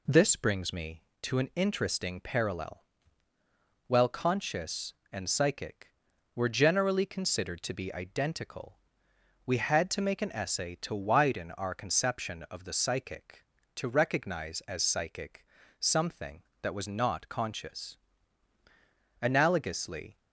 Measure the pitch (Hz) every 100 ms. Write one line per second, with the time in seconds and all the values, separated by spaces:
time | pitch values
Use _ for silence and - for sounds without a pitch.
0 | - 147 - - 113 95 90 90 80 80
1 | _ _ - 131 135 - 196 - 98 -
2 | 90 90 - 123 107 85 82 - _ _
3 | _ _ _ _ _ _ _ _ _ 123
4 | 123 - 170 196 - 92 80 - - _
5 | _ 98 92 - 143 - - - - _
6 | _ _ _ - 120 110 151 190 196 190
7 | 190 - 185 - 95 87 - 90 92 90
8 | 92 - 147 - - - - _ _ _
9 | _ _ _ _ - 123 - 151 185 -
10 | 196 196 202 110 95 - 87 87 - 107
11 | 98 123 147 104 82 - 95 90 98 -
12 | 127 - - 87 85 90 98 - - 127
13 | - - - - _ _ _ - 127 131
14 | 165 143 104 85 80 82 - 90 - -
15 | 85 - 80 - _ _ - _ - 160
16 | 170 - 73 73 _ _ 104 95 98 101
17 | 120 87 - - 110 101 80 - - -
18 | _ _ _ _ _ _ _ _ _ _
19 | _ _ 123 135 160 180 - 85 - 80
20 | 92 - _